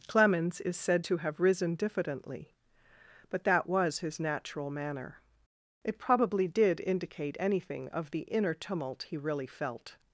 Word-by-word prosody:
Clemens 180 -6 +5
is 180 -1 -3
said 175 -2 +2
to 180 0 0
have 155 0 -4
risen 180 -2 +4
diffidently, 180 -8 -4 0.7
but 185 0 -4
that 180 -3 +5
was 180 -5 +2
his 155 -2 -5
natural 150 -2 -3
manner. 145 -2 -7 0.6
It 220 0 -4
probably 230 -7 +4
did 185 0 +4
indicate 175 -6 -3
anything 175 -9 -1
of 160 -3 -5
the 160 - -3
inner 195 -5 0
tumult 160 -7 -5
he 165 - -8
really 145 -3 -3
felt. 125 -6 -7
170 Hz, 150 wpm, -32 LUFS, 150-190 Hz, 0.7 s, Clemens